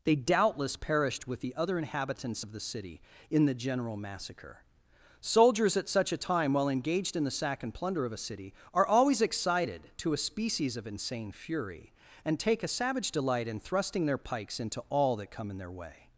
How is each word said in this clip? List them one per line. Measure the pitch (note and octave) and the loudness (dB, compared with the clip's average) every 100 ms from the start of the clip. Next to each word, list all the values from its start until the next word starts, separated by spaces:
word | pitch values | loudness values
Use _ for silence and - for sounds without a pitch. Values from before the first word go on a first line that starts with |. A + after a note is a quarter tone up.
They | - | 2
doubtless | D3+ B2 F3 G#3+ D3+ C#3 - | 2 4 4 4 2 -4 -4
perished | - D3+ C#3 - - | 0 2 2 -2 -8
with | A#2+ | -6
the | B2+ | -6
other | C3+ F3 F3 | -4 -2 -2
inhabitants | D3 D3 C#3 - B2 G#2+ | -2 -4 -4 -4 -4 -6
of | G2+ | -6
the | G#2+ | -8
city | - - F#2 D#2 - - - | -6 -6 -10 -14 -20 -20 0
in | D#3 | 4
the | C#3+ | 4
general | B2 B2+ B2+ A#2 G#2 | 4 -2 -2 -4 -6
massacre. | G2+ G2 - - C#2+ - _ _ _ _ - - | -8 -10 -12 -14 -18 -20 _ _ _ _ -20 -10
Soldiers | - A3 A#3 G#3+ G#3 | 2 8 8 8 2
at | G3 - | 2 2
such | G3 F#3 | 2 2
a | E3 | -2
time, | - F3 D3 | 0 2 2
while | C#3 C#3 | 2 2
engaged | C3 C#3 F3 F3+ F3 | 0 0 -2 -2 -2
in | |
the | C#3 | -2
sack | - D3+ C3+ | 0 -4 -4
and | A#2+ | -8
plunder | - F3+ F3+ | -4 -4 -2
of | B2 | -2
a | G#2+ | -4
city, | - G2 G2 - - | -8 -8 -12 -16 -4
are | F3 - | 0 6
always | A3 C#4 A3+ | 6 6 4
excited | A3 - F#3 F3+ E3+ E2+ - - | 2 2 0 2 0 -4 -14 -4
to | E3+ | 0
a | D3 | 0
species | - - A3 - C#3 A#2 | -2 -2 -2 0 -2 -2
of | G#2+ | -6
insane | G#2 - A#2+ G#2 | -6 -4 -4 -8
fury, | - - D#3+ G2+ E2 - _ - - | -10 -6 -4 -4 -10 -16 _ -20 -8
and | D#3+ D#3 | -2 0
take | A3 A3+ | 2 0
a | E3+ | 0
savage | - B3 C4 F#3+ | -2 -2 -2 -2
delight | D#3 C3+ B2 A2+ | 0 0 0 -2
in | G#2+ | -6
thrusting | - F#3 F#3+ G3 | -2 -2 0 0
their | D3+ C3+ | 0 0
pikes | - A#2+ G#2 - | -2 -8 -6 -6
into | A2+ - - | -4 -6 -2
all | C#3+ C#3 A2+ | 2 2 0
that | G2 | -6
come | - G#2 | -8 -8
in | G2 | -8
their | F2+ | -10
way. | F2+ E2 - - | -12 -14 -16 -20